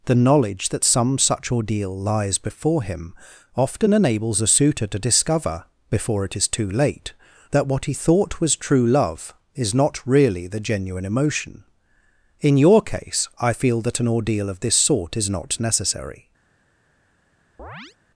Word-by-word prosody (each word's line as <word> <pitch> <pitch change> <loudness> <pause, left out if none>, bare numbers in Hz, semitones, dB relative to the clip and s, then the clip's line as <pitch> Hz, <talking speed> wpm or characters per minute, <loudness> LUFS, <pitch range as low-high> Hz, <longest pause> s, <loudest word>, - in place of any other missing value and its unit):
The 130 - +1
knowledge 120 -6 +2
that - - -6
some 130 +2 +4
such - - +2
ordeal 105 -5 -4
lies 100 -1 -2
before 155 +9 -3
him 85 -5 -11 0.4
often 170 - 0
enables 115 - +1
a 110 - -2
suitor 140 -1 +4
to 105 +1 -7
discover, 125 - +1 0.3
before 100 -1 -2
it 90 - -10
is 100 - +2
too 110 -4 -4
late, 130 +6 -2 0.4
that 145 -1 +1
what 135 0 -3
he 145 - -4
thought 170 +10 0
was 160 -5 +3
true 130 -4 +1
love 120 - -1 0.2
is 125 -4 -3
not 140 +3 0
really 125 -10 +2
the 110 +4 -8
genuine 95 -4 -5
emotion. 135 +8 -3 0.7
In 145 -2 +3
your 175 +11 +7
case - - -4
I 120 0 +1
feel 115 0 -1
that 120 +1 -3
an 120 - 0
ordeal 110 -3 -2
of 95 -2 -10
this - - +2
sort 85 +6 +2
is 100 -3 -1
not 100 - -4
necessary." 110 -5 -2
115 Hz, 155 wpm, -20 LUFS, 100-135 Hz, 0.7 s, your